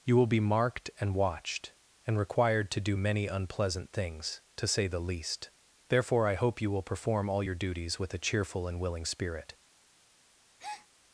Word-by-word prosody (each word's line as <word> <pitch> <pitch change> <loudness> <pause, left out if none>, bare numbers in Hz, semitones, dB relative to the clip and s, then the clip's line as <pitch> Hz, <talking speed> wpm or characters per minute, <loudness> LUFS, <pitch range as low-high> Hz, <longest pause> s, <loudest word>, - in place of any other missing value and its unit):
You 125 -3 +6
will 125 0 +8
be 115 0 +4
marked 110 +3 +2
and 100 -1 0
watched, 95 -5 -1 0.3
and 110 -2 +2
required 110 0 +3
to 105 - 0
do 100 0 0
many 105 +1 +1
unpleasant 95 -1 -2
things, 80 -7 -4 0.2
to - - -2
say 95 - +3
the 90 -1 -3
least. 85 -2 -4 0.4
Therefore 125 -2 +4
I 100 -2 +3
hope 120 +2 +1
you 105 - +1
will 100 -1 -1
perform 100 +3 -1
all 100 +1 +1
your 95 -2 -2
duties 85 -2 -3
with 95 0 -5
a 95 - -4
cheerful 95 -3 0
and 85 0 -5
willing 85 -2 -4
spirit." 85 -2 -4
100 Hz, 170 wpm, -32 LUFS, 90-110 Hz, 0.4 s, will